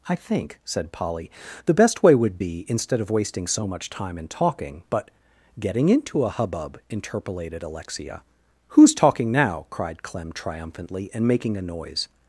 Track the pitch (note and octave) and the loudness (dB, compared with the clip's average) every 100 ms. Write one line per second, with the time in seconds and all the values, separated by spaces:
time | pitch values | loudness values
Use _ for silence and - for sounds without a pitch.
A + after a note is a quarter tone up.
0 | - F3 - G3+ D2+ - - G2+ D#2+ - | -4 -6 -2 -4 -4 -14 -8 -6 -6 -6
1 | F2 E2+ E2+ - - - - D#3+ A3+ - | -6 -6 -10 -16 -18 -4 0 6 4 6
2 | F#3+ C3 A2+ F2+ F2+ E2+ - A2+ - B2 | 6 8 4 0 -6 -6 -4 -4 -2 -4
3 | G#2 A2 G#2 - F2+ - G2+ F2+ - - | 0 -2 -2 -6 -6 -4 -4 -6 -10 -10
4 | G2 E2+ D#2+ - E3+ - D2 D2+ - A2 | -8 -8 -12 -2 -2 -2 -12 -14 -4 -4
5 | - _ _ _ _ - G#2 G#2 D#3 C4+ | -4 _ _ _ _ -6 -4 0 4 2
6 | - D#3 A2+ - G#2+ E2+ D2 - _ G#2+ | 2 -2 -2 -2 -4 -4 -8 -14 _ -10
7 | - G#2+ - F2+ E2+ E2 E2 D#2 - - | -6 -8 -6 -8 -8 -8 -10 -12 -12 -12
8 | D2+ - _ _ _ _ _ - D4+ - | -10 -14 _ _ _ _ _ 10 10 10
9 | D3+ - A2+ B2+ B2+ D#2+ - - E2+ D#2+ | 4 4 0 4 2 0 -8 -6 -6 -6
10 | - F#2 E2 - F#2+ D#2+ E2 - F2 F#2 | -10 -10 -10 -8 -8 -8 -10 -12 -10 -8
11 | G2 A2+ A#2 B2 A#2+ G2+ F2+ E2+ D#2+ D#2+ | -8 0 2 2 0 -4 -6 -8 -8 -8
12 | - _ | -8 _